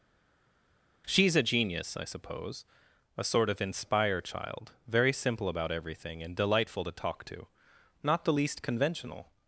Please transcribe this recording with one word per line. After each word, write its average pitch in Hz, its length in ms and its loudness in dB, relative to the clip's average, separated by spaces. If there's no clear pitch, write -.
She's 185 300 4
a 147 60 8
genius, 107 540 0
I - 80 -6
suppose - 640 -10
a 107 60 -4
sort 113 260 4
of 101 120 -2
inspire 101 580 0
child, - 540 -10
very 120 240 6
simple 113 360 -2
about 82 240 0
everything, 82 500 -6
and 87 140 -8
delightful 104 480 2
to 82 80 -4
talk - 340 -4
to. 87 220 -12
Not 151 200 0
the 160 100 4
least 147 300 0
conventional." 131 680 -2